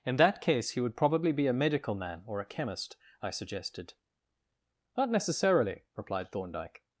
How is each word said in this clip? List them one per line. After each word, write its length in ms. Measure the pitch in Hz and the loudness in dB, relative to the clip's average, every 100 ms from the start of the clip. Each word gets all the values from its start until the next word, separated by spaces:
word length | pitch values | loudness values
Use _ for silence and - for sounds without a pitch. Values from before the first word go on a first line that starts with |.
"In 100 | - | 0
that 260 | 131 170 - | 4 4 4
case 300 | - 131 - | 2 2 0
he 100 | - | -2
would 160 | 123 - | -2 2
probably 340 | 147 160 165 | 2 4 2
be 160 | 143 139 | 2 2
a 60 | |
medical 420 | 123 151 147 - | 2 2 0 -2
man 280 | 101 90 85 | -4 -4 -8
or 140 | 104 101 | -6 -6
a 60 | |
chemist," 520 | 101 - 127 92 - - _ _ | -6 -6 -4 -4 -8 -14 _ _
I 80 | 101 | -8
suggested. 640 | - 87 98 - - - _ _ _ _ _ _ _ _ _ _ - | -6 -8 -8 -8 -12 -14 _ _ _ _ _ _ _ _ _ _ -4
"Not 120 | 262 | 0
necessarily," 760 | 220 175 160 190 175 101 - _ | 0 0 2 4 4 4 -2 _
replied 360 | - - 95 92 | -14 -6 -4 -4
Thorndyke. 520 | 101 92 85 82 - _ _ | -6 -6 -8 -8 -14 _ _